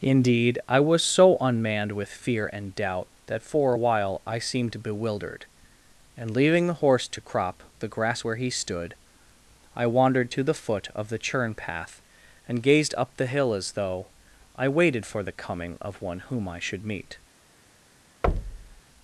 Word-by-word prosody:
Indeed 125 -3 +4
I 130 +2 +5
was 165 +3 +5
so 185 0 +8
unmanned 110 -4 0
with 100 -1 -6
fear 115 -5 -3
and 100 -2 -10
doubt 90 -1 -3 0.2
that 110 0 -5
for 140 -3 +2
a 120 - +2
while 110 -5 +1
I 115 +1 -4
seemed 120 -2 -3
bewildered, 110 -1 -6 0.7
and 115 0 -7
leaving 170 +6 +5
the 170 -4 -3
horse 135 -4 +4
to - - -8
crop - - -4 0.2
the - - -5
grass 110 +2 -1
where 115 -1 -3
he 125 +1 -3
stood, 85 -8 -4 0.8
I 120 - 0
wandered 130 0 +4
to 135 - -1
the 160 - +2
foot 105 -10 -4
of 105 0 -6
the 110 - -5
churn 120 -3 -1
path - - -8 0.5
and 120 -1 -3
gazed 145 +1 +6
up 125 +1 -2
the 130 - -1
hill 130 -3 +1
as 95 -2 -3
though 95 -2 -4 0.5
I 130 - +1
waited 140 - +3
for 105 -2 -5
the 95 - -7
coming 85 -3 -9
of 100 -1 -11
one 90 -1 -7
whom 115 -8 -4
I 85 0 -10
should 95 +2 -5
meet. 105 -4 -8
115 Hz, 170 wpm, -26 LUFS, 105-130 Hz, 0.8 s, so